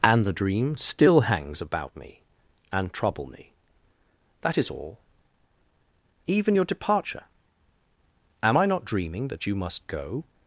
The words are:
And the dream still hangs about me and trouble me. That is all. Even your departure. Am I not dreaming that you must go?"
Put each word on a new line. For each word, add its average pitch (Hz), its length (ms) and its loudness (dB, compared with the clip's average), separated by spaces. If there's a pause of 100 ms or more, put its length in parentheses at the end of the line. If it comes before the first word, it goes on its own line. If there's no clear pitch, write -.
And 113 220 6
the 95 80 0
dream 104 440 -2
still 151 440 6
hangs 76 400 -2
about 78 360 -6
me - 260 -18 (500)
and 95 220 -2
trouble 90 320 -2
me. - 260 -20 (880)
That 165 160 0
is 135 120 2
all. 73 300 -10 (1300)
Even 202 300 2
your 190 100 4
departure. - 600 -2 (1160)
Am 113 140 4
I 180 100 4
not 185 180 0
dreaming 98 440 -4
that - 180 -8
you 101 100 -2
must 90 320 -6
go?" 82 360 -8 (220)